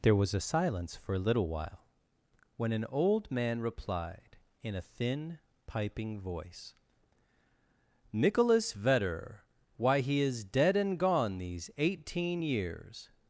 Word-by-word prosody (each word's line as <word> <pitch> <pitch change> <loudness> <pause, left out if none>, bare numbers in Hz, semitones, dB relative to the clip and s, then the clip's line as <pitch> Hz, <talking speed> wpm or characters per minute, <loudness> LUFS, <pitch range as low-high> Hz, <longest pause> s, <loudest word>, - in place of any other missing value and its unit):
There 110 -3 +8
was 100 -1 +2
a 100 - +1
silence 160 - -1
for - - -6
a 95 0 -2
little 115 -6 +3
while, 80 -1 -7 0.7
when 115 -1 -1
an 110 0 -1
old 195 +10 +2
man 120 -2 0
replied, 90 -7 -6 0.2
in 105 -3 -6
a 90 - -8
thin, 150 +7 -4 0.3
piping 110 0 -5
voice: 90 -2 -10 1.4
"Nicholas 225 - +5
Vedder! 100 -6 0 0.3
why, 130 +4 +4
he 140 +2 +1
is 130 -6 0
dead 140 - +4
and 195 -3 +1
gone 155 - +2
these 90 -1 -8
eighteen 175 +1 -1
years! 110 - -4
115 Hz, 130 wpm, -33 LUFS, 100-160 Hz, 1.4 s, There